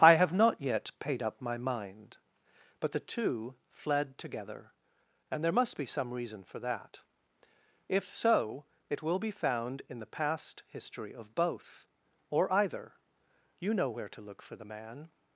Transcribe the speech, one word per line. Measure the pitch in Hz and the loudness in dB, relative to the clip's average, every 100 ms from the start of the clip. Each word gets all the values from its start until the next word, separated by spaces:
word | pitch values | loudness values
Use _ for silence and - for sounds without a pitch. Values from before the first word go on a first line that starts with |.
"I | 160 | 12
have | 165 175 | 10 6
not | 185 226 - | 6 4 4
yet | 135 110 - _ | 0 0 -2 _
paid | - 127 | -4 -2
up | 110 - | -2 -4
my | 123 120 | -6 -4
mind. | 127 120 101 104 107 - _ _ _ - - _ | -2 -4 -6 -12 -18 -20 _ _ _ -20 -20 _
But | 151 | -2
the | 147 | -2
two | - - 214 117 117 131 _ | -4 -2 0 -2 -6 -12 _
fled | - 147 143 143 131 | -10 0 0 0 -8
together, | 147 113 101 107 107 _ _ _ _ _ _ | -8 -8 -8 -12 -14 _ _ _ _ _ _
and | 143 | 0
there | 165 | 2
must | 202 254 - | 2 2 -2
be | |
some | 131 - 123 | -4 -2 -2
reason | 123 120 104 | -4 -6 -8
for | 92 117 | -10 -8
that." | 120 107 95 - _ _ _ _ - _ _ _ - | -4 -6 -8 -20 _ _ _ _ -20 _ _ _ -2
"If | 190 - | -2 -2
so, | - 226 196 110 131 - _ _ | 0 4 4 2 -8 -14 _ _
it | 147 | -4
will | 156 185 | 0 0
be | 220 | -2
found | - 143 120 120 135 - | -2 0 0 -2 -6 -8
in | 120 | -10
the | 117 | -10
past | - 151 156 - - - | -4 -2 -2 -6 -14 -12
history | 127 - - 107 | -12 -10 -10 -10
of | 123 107 | -10 -6
both, | - 170 117 - - - _ _ _ _ | 0 0 0 -12 -20 -20 _ _ _ _
or | 151 175 | 0 2
either. | 190 196 110 107 _ _ _ _ _ _ _ | 2 2 -4 -10 _ _ _ _ _ _ _
You | 185 | -2
know | 214 139 | 0 0
where | 117 104 | -2 -8
to | - | -10
look | 104 101 | -14 -14
for | - | -14
the | 107 | -14
man. | 107 107 110 127 165 _ _ | -10 -10 -10 -12 -16 _ _